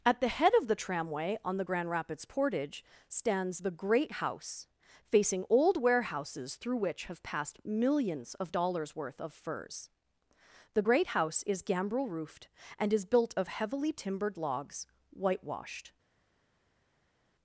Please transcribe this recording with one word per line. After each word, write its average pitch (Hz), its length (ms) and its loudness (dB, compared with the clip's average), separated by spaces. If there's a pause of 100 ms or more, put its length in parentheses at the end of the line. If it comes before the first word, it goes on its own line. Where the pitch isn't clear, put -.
At 240 160 4
the 247 100 0
head 349 260 4
of 349 120 4
the 208 80 2
tramway 165 680 -2
on 190 120 0
the 190 80 0
Grand 175 280 -2
Rapids 160 340 -4
portage 190 600 -2 (240)
stands 190 520 -2
the 185 120 -2
Great 208 420 0
House, - 540 -6 (400)
facing 190 420 4
old 302 320 6
warehouses 170 760 0
through 247 200 -4
which 185 280 -2
have - 180 -12
passed - 420 -6
millions 214 720 0
of 175 160 -4
dollars' 175 440 -2
worth 139 240 -8
of 160 140 -8
furs. - 560 -8 (880)
The 208 80 4
Great 240 280 4
House 165 360 0
is 190 180 -2
gambrel 208 460 0
roofed 160 400 -8 (280)
and 208 160 2
is 208 120 2
built 233 320 4
of 185 100 0
heavily 277 460 -2
timbered 196 440 -4
logs 143 520 -4 (240)
whitewashed. - 800 -4 (1500)